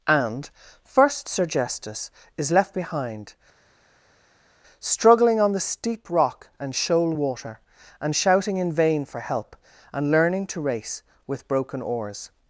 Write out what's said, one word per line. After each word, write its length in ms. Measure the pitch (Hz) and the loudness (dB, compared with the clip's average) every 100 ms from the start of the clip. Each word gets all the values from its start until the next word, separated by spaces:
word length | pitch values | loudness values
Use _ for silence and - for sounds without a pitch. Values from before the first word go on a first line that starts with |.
| - | 6
And 420 | 151 117 123 139 _ - _ | 4 4 -6 -10 _ -20 _
first 460 | _ - 285 - - | _ 4 4 2 -6
Sergestus 800 | - 170 151 120 - 107 107 - _ _ - | -4 0 0 -2 -6 -10 -12 -12 _ _ -6
is 140 | 139 | 2
left 220 | 175 196 | 2 2
behind, 640 | 185 165 160 123 107 104 - _ _ _ _ _ _ _ _ _ _ _ _ _ _ | -6 -6 -6 -6 -10 -14 -20 _ _ _ _ _ _ _ _ _ _ _ _ _ _
struggling 600 | - - 226 233 240 226 | -6 4 6 6 6 4
on 120 | 208 | 2
the 80 | 196 | 0
steep 480 | - - 233 220 - | -4 -6 -6 -6 -2
rock 400 | 170 139 - - _ | 0 0 -2 -20 _
and 160 | 139 | -8
shoal 380 | 127 - 170 165 | -6 0 2 2
water, 480 | 156 143 123 113 113 _ _ - _ | 0 -4 -4 -12 -16 _ _ -20 _
and 140 | 151 | -4
shouting 420 | 147 196 185 196 190 | 0 2 2 2 -2
in 140 | 180 | -2
vain 340 | 156 160 156 | 2 2 2
for 160 | 139 123 | -4 -10
help 360 | 113 127 - - _ - - | -4 -6 -6 -20 _ -20 -12
and 180 | 131 143 | -4 2
learning 360 | 156 170 185 196 | 2 2 0 -6
to 140 | 175 | -6
race 420 | 143 117 - - _ _ - | -4 -4 -8 -14 _ _ -10
with 220 | 135 _ | -10 _
broken 340 | 135 131 131 | -2 -2 -6
oars. 480 | 104 120 104 101 - _ | -6 -6 -6 -10 -16 _